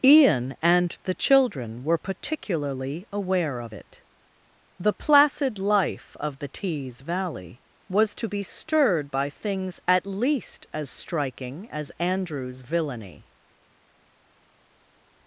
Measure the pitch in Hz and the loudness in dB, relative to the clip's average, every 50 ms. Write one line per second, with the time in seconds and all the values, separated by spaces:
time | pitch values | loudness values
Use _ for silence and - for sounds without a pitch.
0 | - 262 294 311 302 214 143 120 123 131 135 _ - 170 175 180 180 170 - - | 8 8 8 10 8 8 6 4 0 -4 -6 _ 2 4 4 4 4 0 -2 -6
1 | _ - 180 - - - 269 269 262 233 - 143 120 110 113 117 131 151 170 - | _ -4 -4 -2 4 6 6 6 6 2 -2 -4 -6 -6 -6 -6 0 0 0 0
2 | - - 190 _ - - 320 - - - 185 156 143 143 135 127 131 135 143 170 | 0 -6 -6 _ -4 -6 -6 -6 -2 -2 -2 -2 0 -2 -2 -4 -4 -4 -4 -6
3 | 196 _ - 208 196 180 190 180 170 147 131 120 120 110 107 87 - _ - - | -8 _ -6 -4 0 0 2 2 2 0 -2 -4 -6 -6 -10 -12 -14 _ -20 -20
4 | _ _ _ _ _ _ _ _ _ _ _ _ _ _ _ - 175 214 196 _ | _ _ _ _ _ _ _ _ _ _ _ _ _ _ _ -2 0 0 0 _
5 | - - 294 277 294 285 - - 285 262 214 190 190 202 208 202 165 127 98 117 | 0 4 6 6 6 4 0 -2 -2 -2 -2 -2 0 2 2 2 2 0 -4 -6
6 | - - - - - 151 139 - 143 135 - - - 185 160 147 135 131 120 - | -12 -20 -10 -6 -6 -6 -4 -6 -8 -8 -8 -6 -4 -4 -2 -2 -4 -8 -10 -10
7 | 135 160 175 185 190 175 135 101 90 85 - - _ _ _ _ _ _ 185 202 | -6 -4 -4 -2 -2 -4 -6 -8 -10 -12 -14 -18 _ _ _ _ _ _ 2 2
8 | 220 214 - - - 196 202 202 196 - - - - - 311 311 294 226 180 156 | 2 2 0 -4 -4 -2 -2 -4 -4 -4 -6 -8 -4 0 2 4 4 4 2 0
9 | 143 143 - 135 139 143 - _ - 208 196 190 185 185 - - _ - 185 185 | 0 -2 -2 -2 -2 -2 -6 _ -4 -2 -2 -2 -2 -4 -8 -4 _ 2 2 2
10 | - 196 190 196 233 285 302 233 - - - - - _ - 156 151 139 - - | 0 -2 -2 0 0 2 0 0 -2 -8 -14 -16 -14 _ -6 -6 -4 -4 -4 -6
11 | - - 180 156 143 135 - - 131 123 131 165 208 - - 151 151 139 - _ | -4 -2 -2 -2 -2 -2 -4 -6 -8 -8 -8 -10 -10 -8 -6 -6 -6 -8 -4 _
12 | 175 180 185 196 185 - 156 139 127 127 127 131 123 117 160 170 160 147 127 113 | -2 0 0 0 -2 -4 -4 -6 -6 -6 -8 -10 -6 -2 0 0 0 0 -4 -6
13 | 107 92 78 76 - _ _ _ _ _ _ _ _ _ _ _ _ _ _ _ | -8 -12 -14 -16 -20 _ _ _ _ _ _ _ _ _ _ _ _ _ _ _
14 | _ _ _ _ _ _ _ _ _ _ _ _ _ _ _ _ _ _ _ _ | _ _ _ _ _ _ _ _ _ _ _ _ _ _ _ _ _ _ _ _
15 | _ _ _ _ _ | _ _ _ _ _